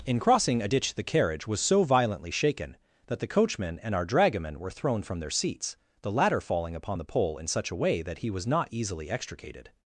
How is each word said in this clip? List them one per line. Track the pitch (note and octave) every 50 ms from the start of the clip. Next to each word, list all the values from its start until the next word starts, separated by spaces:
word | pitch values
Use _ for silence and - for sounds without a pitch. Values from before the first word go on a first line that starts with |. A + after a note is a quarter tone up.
| -
In | C3+ B2 A#2+
crossing | - A3+ B3+ A3+ - - B2 A#2 G#2
a |
ditch | G#2 C3+ C3 - - -
the | -
carriage | - - - D#3 A#2+ E2+ D#2+ D2+ -
was | G#2+ G#2+ F#2+
so | - - F#3+ G3+
violently | F#3+ C3 C3 B2+ B2 A2 G2+ C#2+ D#2+ E2+
shaken, | - - - D3 D3 - D#2 C#2 C2+ _ _ _ _ _ _
that | - B2 -
the | -
coachman | G#2+ - G3 A3+ A3 - - G2 E2+ E2+ E2
and | - A2+ G2+
our | F2+ F2+
dragoman | F2 A#2 D#3+ G3+ F#3 A2+ F#2 D#2+ D#2 D2+ D2
were | F2 F#2+
thrown | - - - C#3+ A#2+ G#2+
from | F#2 - F#2+ E2+
their | D#2 D2
seats, | - - - E3+ G2 - - - - _ _ _ _ _
the | - G#2+
latter | G2+ C3 F3+ G#3+ E3+ G#2
falling | - - G2 E2+ E2+ E2 E2
upon | E2 - - G2+
the | F#2 -
pole | - - C3+ G2+ E2 D#2
in | C2+ D#2
such | D#2+ - A#2 G2+ -
a | F#2
way | F2 C#3 F#3+ D3+ E2+
that | D#2+ F2 E2
he | - - A2+
was | G2 F#2 F2+
not | A2+ C#3+ E3+ D#3 -
easily | - A#2 A2+ G2 F#2 D#2+ D#2 D2+
extricated. | A2 C3 - - E2+ - - - B1 C2 A1+ - _ _ _ _